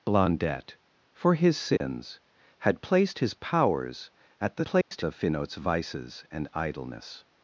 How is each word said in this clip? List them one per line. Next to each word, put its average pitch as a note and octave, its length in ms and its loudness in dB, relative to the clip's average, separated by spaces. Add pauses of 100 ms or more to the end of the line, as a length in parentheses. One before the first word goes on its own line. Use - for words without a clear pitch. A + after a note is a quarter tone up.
Blondet, F2 720 2 (360)
for F3 220 4
his D#3+ 220 4
sins, - 600 -4 (400)
had G2 220 2
placed F#3+ 380 2
his A2 160 -2
powers D2+ 720 0 (300)
at - 180 -2
the E3 80 -2
placed - 380 0
of D#2+ 140 -2
Finot's D2+ 400 -2
vices D#2+ 760 -4
and D2+ 220 -6
idleness. C2+ 720 -8 (200)